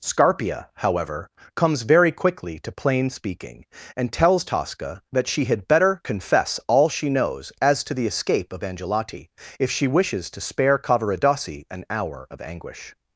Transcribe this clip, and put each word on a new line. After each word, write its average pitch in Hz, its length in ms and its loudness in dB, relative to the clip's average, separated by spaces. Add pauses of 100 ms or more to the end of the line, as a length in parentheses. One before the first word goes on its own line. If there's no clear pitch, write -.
Scarpia, 139 720 0
however, 82 540 -2 (260)
comes 156 280 2
very 165 280 6
quickly 90 480 -2
to - 120 -8
plain 131 380 0
speaking, - 560 -8 (300)
and 123 180 -2
tells 175 300 4
Tosca 78 580 -6 (100)
that 127 160 0
she 143 180 0
had 107 220 0
better 180 360 4
confess - 640 0
all 139 220 6
she 147 200 -2
knows 90 520 -2
as 139 240 4
to - 100 -6
the 120 120 -2
escape 104 460 -2
of 90 100 -8
Angelotti 92 680 -4 (280)
if 127 120 0
she - 160 0
wishes 127 440 0
to - 100 -12
spare 135 380 2
Cavaradossi 107 920 0
an 92 180 -10
hour 78 420 -6
of - 100 -14
anguish. 76 560 -12 (180)